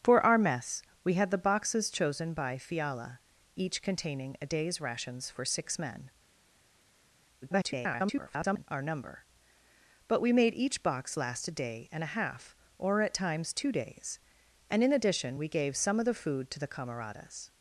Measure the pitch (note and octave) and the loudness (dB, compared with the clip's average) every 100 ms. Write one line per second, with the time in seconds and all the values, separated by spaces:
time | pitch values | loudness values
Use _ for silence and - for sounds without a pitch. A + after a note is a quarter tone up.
0 | - A#3+ A3+ A3+ G3 B2 - - - _ | 8 8 8 6 6 2 -4 -10 -10 _
1 | - F3+ G3 G3 G3 G#3 - A3+ G#3 - | 2 4 4 2 2 2 2 0 -2 0
2 | D#3 C#3 E3 D#3+ C3 B2+ - E3 D3 B2+ | 0 0 -4 -4 -4 -6 -4 -4 -2 -4
3 | A#2+ B2 _ _ _ - F#3 - - F#3 | -8 -14 _ _ _ -4 -4 -2 -2 -2
4 | E3 C#3 C3 C3+ D3 D#3+ D#3+ F3 C#3 A#2 | -4 -4 -6 -8 -4 -2 -2 -2 -4 -6
5 | - B2 - - B2 - - - D3+ - | -8 -8 -8 -6 -4 -4 -4 -6 -6 -8
6 | C3 _ _ _ _ _ _ _ _ _ | -16 _ _ _ _ _ _ _ _ _
7 | _ _ _ _ C3+ G3 - C3 B2 B2 | _ _ _ _ -2 0 0 -2 -2 0
8 | G3 - - C#3+ F#3+ G3 - C#3+ C#3+ D#3 | 0 0 -4 -2 -2 -2 -2 -4 -2 -4
9 | - - _ _ _ _ _ _ _ _ | -6 -16 _ _ _ _ _ _ _ _
10 | - A3+ A#3+ A#3+ A#3 - C4 - F3 C3 | 0 2 4 6 4 4 -2 0 -2 -2
11 | - - B2 A#2+ - D#3 B2 A2+ - D#3 | -4 -4 -2 -4 -6 -4 -6 -6 -8 -8
12 | D#3 A3 E3 B2+ - - _ _ F#3 G#3 | -4 -2 -4 -6 -16 -20 _ _ 0 2
13 | G#3+ - F#3 D#3 E3 - C#4+ F#3+ A2+ - | 2 0 0 0 -2 -2 -2 -2 -4 -10
14 | - - _ _ _ _ _ G#3 B3+ C#4+ | -12 -12 _ _ _ _ _ 4 4 6
15 | G#3+ E3+ B2+ C#3 D#3 D#3 C#3+ C3 - G#3+ | 4 2 -2 -4 -2 0 0 0 2 2
16 | A#3 A3+ D#3+ C#3 C3 - D3 - B2 A#2+ | 2 0 0 -2 -2 -6 -6 -6 -6 -6
17 | A2 G2+ - - - _ | -8 -10 -14 -16 -16 _